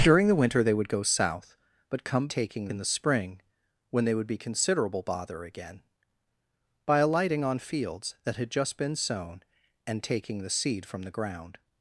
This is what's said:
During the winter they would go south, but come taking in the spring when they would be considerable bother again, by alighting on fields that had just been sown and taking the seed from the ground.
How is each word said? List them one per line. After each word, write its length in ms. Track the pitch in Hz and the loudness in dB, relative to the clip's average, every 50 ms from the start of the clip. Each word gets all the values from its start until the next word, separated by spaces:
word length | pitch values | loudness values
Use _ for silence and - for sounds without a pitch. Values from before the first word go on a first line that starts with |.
| - | 8
During 240 | 170 156 180 202 | 8 8 8 8
the 80 | 208 202 | 6 6
winter 280 | 160 127 117 - 123 113 | 6 4 4 4 4 4
they 100 | 113 107 | 6 4
would 160 | 107 104 - | 2 2 0
go 140 | - 101 101 | -2 0 2
south, 520 | - - - 101 85 80 87 - - - _ _ _ _ _ _ _ | 2 2 4 2 0 0 -6 -10 -18 -20 _ _ _ _ _ _ _
but 120 | - 127 _ | -8 -8 _
come 240 | - 139 127 139 147 | 0 0 0 0 0
taking 380 | - 135 117 98 - 110 104 95 | -2 -4 -4 -2 -4 -8 -6 -4
in 60 | 104 | -6
the 80 | 101 95 | -4 -4
spring 560 | - - - - 151 139 113 95 92 92 95 _ _ _ _ _ _ _ _ _ _ | -4 -4 -2 0 0 0 0 -2 -4 -10 -16 _ _ _ _ _ _ _ _ _ _
when 160 | - 120 117 | 0 2 2
they 100 | 117 113 | 2 2
would 120 | 110 107 | 0 0
be 100 | 107 113 | -4 -6
considerable 680 | 104 - 123 107 - - - 190 165 113 98 95 95 | -6 -6 -6 -2 0 0 2 2 0 0 0 -2 -4
bother 420 | 92 - 90 90 90 - 90 80 87 | -2 -2 -4 -4 -6 -8 -10 -10 -10
again, 380 | 85 - 98 87 82 90 98 _ _ _ _ _ _ _ _ _ _ _ _ _ _ _ _ _ _ _ _ _ | -12 -12 -14 -14 -14 -16 -18 _ _ _ _ _ _ _ _ _ _ _ _ _ _ _ _ _ _ _ _ _
by 140 | - 147 147 | 2 4 4
alighting 460 | 151 156 160 170 190 185 156 147 143 | 4 4 4 2 2 0 0 0 0
on 140 | 131 131 123 | 0 -2 -2
fields 580 | - - - 151 120 90 80 92 - - - _ _ | -4 -6 -4 -4 -4 -4 -6 -8 -10 -12 -14 _ _
that 120 | 127 110 | -6 -4
had 140 | 113 127 120 | -4 -6 -2
just 260 | - 143 135 - - | -2 -2 -2 -2 -2
been 180 | - 143 143 156 | -4 -4 -4 -2
sown 480 | - - - 120 95 87 85 87 90 _ _ _ _ _ _ _ _ _ | -4 -4 -4 -4 -4 -6 -10 -14 -16 _ _ _ _ _ _ _ _ _
and 180 | - 110 107 - | -6 -6 -6 -2
taking 380 | - 131 110 - - 110 101 | -2 -2 -2 -2 -6 -8 -8
the 80 | 95 92 | -6 -4
seed 340 | - - - 147 113 95 90 | -4 -2 -2 -2 -2 -4 -6
from 200 | - - 98 95 | -8 -10 -8 -8
the 60 | 95 | -8
ground. 480 | - 113 110 101 90 85 82 87 92 - _ _ _ _ | -6 -6 -6 -6 -6 -10 -12 -16 -18 -20 _ _ _ _